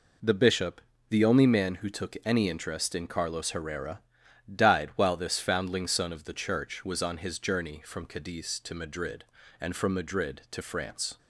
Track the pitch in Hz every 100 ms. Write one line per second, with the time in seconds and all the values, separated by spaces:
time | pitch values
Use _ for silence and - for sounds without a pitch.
0 | _ _ 113 98 120 - 87 - _ _
1 | _ 110 107 127 131 110 95 87 101 -
2 | 90 - 110 117 98 82 - 80 - 90
3 | 85 - 82 82 - 87 78 73 69 90
4 | _ _ _ _ - 98 110 82 76 -
5 | 95 87 87 - - 92 92 92 87 -
6 | 87 82 82 - - 85 71 - 95 90
7 | 87 85 90 80 - 92 82 78 - 95
8 | 80 - 80 85 - - - 85 80 82
9 | 82 - - _ - _ 92 87 98 95
10 | 80 95 76 65 _ - - 85 65 -
11 | - -